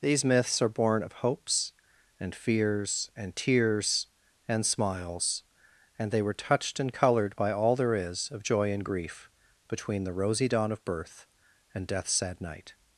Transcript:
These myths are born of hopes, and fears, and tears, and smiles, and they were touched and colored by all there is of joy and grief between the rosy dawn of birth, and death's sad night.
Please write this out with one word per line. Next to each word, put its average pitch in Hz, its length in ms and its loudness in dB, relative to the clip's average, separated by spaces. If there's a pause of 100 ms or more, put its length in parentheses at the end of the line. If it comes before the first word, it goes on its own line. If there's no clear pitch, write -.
These 143 240 2
myths 127 360 4
are 120 80 4
born 110 340 2
of - 100 -10
hopes, - 600 -2 (460)
and 95 160 -6
fears, 107 800 0
and 98 200 -10
tears, 113 720 2 (400)
and 110 180 0
smiles, 90 760 -2 (540)
and 107 140 -4
they 113 100 2
were 104 120 0
touched - 460 0
and 135 140 -2
colored 117 440 4
by 104 160 0
all 110 240 2
there 120 200 2
is 90 360 -4
of 104 120 -10
joy 104 280 2
and 101 120 -2
grief 92 460 -6 (380)
between 104 380 -4
the 92 80 -4
rosy 107 360 0
dawn 110 220 2
of 107 140 -6
birth, - 420 -6 (480)
and 92 120 -4
death's 95 260 -4
sad 90 280 -4
night. 85 340 -12 (240)